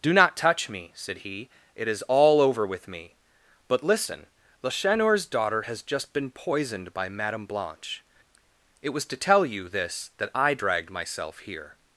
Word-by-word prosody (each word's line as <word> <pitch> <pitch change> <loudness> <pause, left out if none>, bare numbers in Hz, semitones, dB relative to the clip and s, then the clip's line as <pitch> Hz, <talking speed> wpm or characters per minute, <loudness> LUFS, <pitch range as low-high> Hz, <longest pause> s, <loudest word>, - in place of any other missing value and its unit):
"Do 155 +3 +3
not 185 -2 +8
touch 165 -2 +3
me," 90 -5 -11
said - - -8
he. 100 +5 -10 0.3
"It 115 - -6
is 110 -2 -2
all 150 +3 +7
over 130 -6 +4
with 95 -1 -8
me; 85 -3 -13 0.5
but 125 +3 +1
listen; 215 +5 0 0.4
Lacheneur's 215 -1 +3
daughter 110 -5 -1
has 115 -1 -8
just 140 -2 -5
been 140 -2 -3
poisoned 110 -10 -4
by 95 0 -3
Madame 105 +2 -5
Blanche. 100 0 -7 0.8
It 145 - -3
was 150 0 -3
to - - -7
tell 195 0 +6
you 100 - -6
this - - -4
that - - -3
I - - +4
dragged - - -1
myself - - -7
here. - - -13
125 Hz, 170 wpm, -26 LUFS, 105-150 Hz, 0.8 s, not